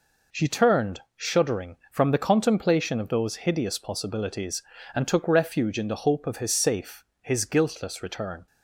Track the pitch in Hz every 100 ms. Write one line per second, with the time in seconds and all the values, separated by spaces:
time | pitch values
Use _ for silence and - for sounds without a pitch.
0 | _ _ _ - 151 - 233 175 104 87
1 | _ _ - 170 143 104 87 87 _ -
2 | 139 143 - 214 233 208 - 165 - 120
3 | 104 117 113 - - 165 104 - - 98
4 | 101 107 101 - 92 - _ - - 120
5 | 135 175 - 160 160 - 110 107 107 107
6 | - 147 - - 117 - - 104 - -
7 | _ _ - 127 107 151 160 - 95 -
8 | 92 - 101 87 - _